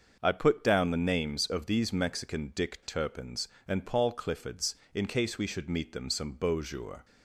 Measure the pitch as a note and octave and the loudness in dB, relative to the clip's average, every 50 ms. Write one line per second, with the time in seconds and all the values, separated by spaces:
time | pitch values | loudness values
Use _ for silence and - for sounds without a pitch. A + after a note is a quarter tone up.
0 | _ _ _ _ - F2+ F#2 - - D3+ C#3+ - - A2+ G#2 F#2+ F2+ F2 E2+ E2 | _ _ _ _ 2 2 2 6 4 4 4 6 4 6 6 6 6 4 2 2
1 | F2 F2+ F2+ E2+ D#2 D2+ D2 C#2+ - - - F2 D#2 F2+ G#2+ A2+ A2+ G2+ G2+ F#2 | 4 4 4 2 2 0 -2 -4 -2 -2 -2 -4 0 0 0 0 2 0 0 0
2 | F2+ E2+ - - - - - D#2+ D2+ C#2 - - F2 - - - _ - - E2 | 0 0 -2 -6 -8 -4 -4 -4 -4 -4 -2 -2 -2 -2 -4 -12 _ -6 -2 -2
3 | D#2 C#2+ - - B1+ B1 B1 - - - - - _ - F#2+ F#2+ F#2 - - A#2+ | -2 -2 -4 -8 -10 -8 -8 -8 -8 -8 -10 -20 _ -2 -2 -2 -2 0 2 2
4 | A#2+ A#2+ A#2 - - F#2+ E2 - - - A#1 - - - - - - _ _ G2+ | 2 2 0 -2 -4 -4 -4 -4 -6 -10 -6 -4 -4 -6 -6 -8 -20 _ _ -4
5 | G2+ - - C3 A#2 A2 - - G#2 F#2+ - F#2+ D2+ E2 E2+ E2+ D#2 - - B1+ | -4 0 0 0 0 0 -2 -4 -4 -4 -4 -6 -4 -2 -2 -2 -2 -4 -8 -8
6 | B1+ C2 - - D2+ D2 C#2 C#2 F2 F2 E2 D#2+ D2 - C#2+ C2 A#1 G1+ G1+ - | -6 -4 -4 -4 -4 -6 -4 -2 0 2 2 0 -2 -4 -8 -8 -8 -10 -12 -14
7 | - _ _ _ | -16 _ _ _